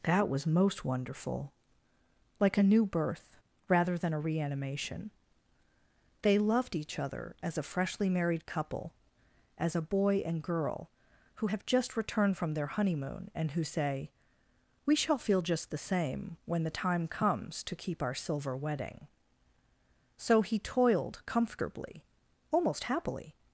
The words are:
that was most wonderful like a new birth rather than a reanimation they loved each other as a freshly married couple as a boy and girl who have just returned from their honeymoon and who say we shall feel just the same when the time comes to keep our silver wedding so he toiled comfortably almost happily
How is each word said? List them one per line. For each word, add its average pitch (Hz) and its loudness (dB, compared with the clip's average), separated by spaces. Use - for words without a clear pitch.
that 190 2
was - -2
most 180 4
wonderful 127 -6
like 196 4
a 202 6
new 208 8
birth - -4
rather 175 4
than 165 -2
a 151 -2
reanimation 147 -6
they 208 6
loved 220 2
each 151 -4
other - -6
as 170 -4
a 151 -2
freshly 185 -2
married 170 0
couple - -6
as 165 0
a 170 0
boy 196 2
and 165 -2
girl 165 -4
who 220 -2
have 196 -2
just 254 0
returned 202 2
from 156 -2
their 147 -2
honeymoon 160 -2
and 156 0
who 156 0
say 143 -2
we 302 6
shall 294 2
feel 190 4
just 165 -2
the 151 -4
same 160 -2
when 165 0
the 160 0
time 170 0
comes 156 -2
to - -8
keep - -6
our 131 -2
silver 139 -4
wedding 147 -6
so 226 4
he 214 0
toiled 214 2
comfortably - -4
almost 311 2
happily - -4